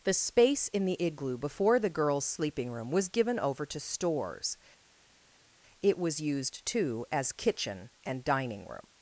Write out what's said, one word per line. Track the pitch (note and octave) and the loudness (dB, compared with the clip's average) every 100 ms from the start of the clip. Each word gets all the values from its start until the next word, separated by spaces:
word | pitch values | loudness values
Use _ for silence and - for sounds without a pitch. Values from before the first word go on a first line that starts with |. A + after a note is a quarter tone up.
The | - | 2
space | F#3 - - B3 C#4+ - | 2 2 6 6 4 0
in | G#3 | 0
the | F#3+ - | 0 2
igloo | E3+ D3+ C3+ B2 | 0 0 -4 -2
before | C#3+ - G3+ B3 | -4 2 4 4
the | G#3 | 2
girls' | D#3 D3 C#3+ | 2 2 2
sleeping | - - D3+ - B2 | 0 -2 -2 -2 -4
room | A#2 A#2 | -6 0
was | F3 F#3+ | 0 2
given | A#3 A3+ A#3+ | 0 0 2
over | C#3 C3+ | -2 -2
to | D3 D3+ | -6 -6
stores. | - - F3+ D3+ F#2 - - - - - _ _ - - - _ - _ - - | -6 -2 0 0 -2 -6 -8 -8 -16 -20 _ _ -20 -20 -20 _ -20 _ -20 0
It | G3 F3 | 0 2
was | E3+ D3+ | -2 -2
used | D3+ C#3 C3+ - | -2 -2 -4 -6
too | - A#3 D#3 A2+ A#2+ | -4 0 0 -2 -2
as | D3+ C3+ | -2 -2
kitchen | - A#3 - A#2+ F#2+ G2+ _ - | 0 -2 0 -6 -8 -14 _ -8
and | C3 | -6
dining | C3+ C3+ B2+ G2+ E2+ | 0 0 0 -8 -12
room. | - - _ | -14 -16 _